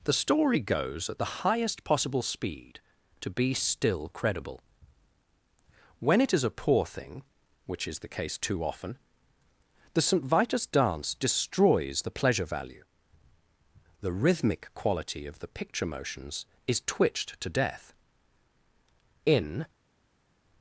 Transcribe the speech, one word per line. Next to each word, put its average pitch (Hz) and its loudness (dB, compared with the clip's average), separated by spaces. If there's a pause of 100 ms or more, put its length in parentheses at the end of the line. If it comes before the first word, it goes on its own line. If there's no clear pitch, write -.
The 143 0
story 285 2
goes 78 -2
at - -10
the - -4
highest 226 0
possible 135 0
speed 67 -6 (420)
to - -6
be 127 0
still 87 0
credible. - -4 (1400)
When 156 6
it 269 4
is 147 2
a 113 -2
poor 117 4
thing, 69 -12 (460)
which - -6
is 80 -8
the - -12
case - -6
too 87 -2
often, 85 -6 (960)
the 165 2
Saint 160 2
Vitus 196 2
dance 95 2
destroys 120 2
the - -6
pleasure 110 0
value. 67 -8 (1160)
The 92 -2
rhythmic 120 2
quality 80 -2
of - -12
the - -10
picture - -6
motions 67 -8 (200)
is 120 0
twitched - 0
to - -6
death. 95 -4 (1300)
In 107 2 (960)